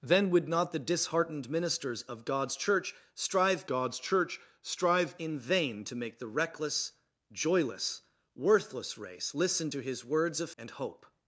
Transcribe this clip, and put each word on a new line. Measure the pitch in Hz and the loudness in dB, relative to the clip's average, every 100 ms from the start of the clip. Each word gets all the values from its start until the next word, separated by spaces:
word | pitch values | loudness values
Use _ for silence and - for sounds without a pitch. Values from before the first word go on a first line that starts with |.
Then | 127 185 196 | 6 4 6
would | 180 147 | 4 4
not | 165 175 | 2 2
the | 156 | -2
disheartened | 127 175 - 165 165 151 120 | 0 0 2 0 0 -4 -4
ministers | 160 175 - 131 113 | -2 0 -2 -4 -6
of | - 117 | -8 -8
God's | 117 135 131 | -2 -2 -2
church | - - 196 - - _ | -2 2 2 0 -12 _
strive | - - 190 185 180 - | -8 0 4 4 2 0
God's | 127 127 - | 0 0 -4
church | - 190 175 - - _ | 0 2 2 -4 -14 _
strive | - - 180 180 165 - | -10 0 4 4 2 -4
in | 160 151 | -6 -6
vain | 117 185 143 107 | 0 2 2 -2
to | 104 | -6
make | 120 117 110 | -6 -6 -6
the | 117 | -4
reckless, | 117 160 - 151 - - _ _ _ _ | -2 -2 -2 -2 -2 -4 _ _ _ _
joyless, | 98 156 180 131 95 - - _ _ _ | -4 2 2 2 -2 -6 -6 _ _ _
worthless | - 151 214 - 127 - - | -2 4 4 4 -8 -8 -10
race | 98 90 - | -12 -8 -6
listen | 143 180 - 156 | 0 0 0 -2
to | 139 | -4
his | 123 120 | -6 -6
words | 120 156 170 151 | -2 0 0 -2
of | 165 - | -6 -8
and | 117 | -14
hope. | - 120 - - _ | -6 -8 -8 -20 _